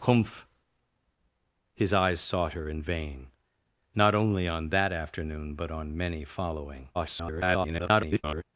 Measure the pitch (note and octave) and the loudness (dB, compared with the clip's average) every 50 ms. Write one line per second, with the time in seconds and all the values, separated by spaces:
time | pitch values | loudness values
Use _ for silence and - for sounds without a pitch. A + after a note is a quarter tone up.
0 | - - B2 A#2 G#2+ - - - - _ _ _ _ _ _ _ _ _ _ _ | 6 6 6 6 4 2 -4 -18 -20 _ _ _ _ _ _ _ _ _ _ _
1 | _ _ _ _ _ _ _ _ _ _ _ _ _ _ _ - A2 F#2 G2+ F#2+ | _ _ _ _ _ _ _ _ _ _ _ _ _ _ _ 0 2 4 6 4
2 | F#2 F#2 F2+ F2 - - - F2+ F2 D#2 - F2 D#2 D2+ D#2 D#2 D2+ E2 F2 E2 | 4 4 4 2 0 0 2 0 0 0 -2 -6 -6 -4 -4 -4 -2 -2 -2 -2
3 | D#2 D2 C#2 C2 C2 B1+ _ _ _ _ _ _ _ _ _ _ _ _ _ G#2+ | -4 -6 -10 -12 -16 -18 _ _ _ _ _ _ _ _ _ _ _ _ _ 4
4 | G#2 G#2 G#2 G#2+ G#2+ A2 G2+ F#2 F2+ F2 E2 E2 D#2+ D#2 F#2 G2 G2 F#2+ F2+ E2 | 4 6 6 4 4 2 2 2 0 0 0 -2 -2 0 2 2 2 2 0 -4
5 | D#2+ - - - D#2+ D#2 D#2 D2+ D2+ D2+ D2 D2 E2+ D#2 D#2+ D#2+ D#2 D2+ D#2 E2 | -6 -6 -6 -6 -6 -4 -6 -6 -6 -8 -6 -6 -6 -6 -4 -6 -6 -6 -4 -2
6 | F2+ F2 E2 D#2 D2 - - - F#2 F2 D#2+ D2+ C#2+ D2 C#2+ C2+ C2+ C2+ _ F2+ | -2 -2 -4 -6 -8 -8 -6 -6 -4 -4 -4 -6 -8 -10 -12 -14 -16 -6 _ -4
7 | E2 - - - E2 E2 D#2 E2 F2+ F#2 F2+ F#2+ F#2 D#2 E2 E2 E2+ - G#2+ G#2+ | -2 -2 -2 -4 -4 -4 -4 -2 0 2 2 2 0 -2 -2 -4 2 2 2 2
8 | G2+ D#2 - - - D2+ D2+ D#2+ - _ _ | 4 0 -2 -2 -2 -4 -6 -6 -8 _ _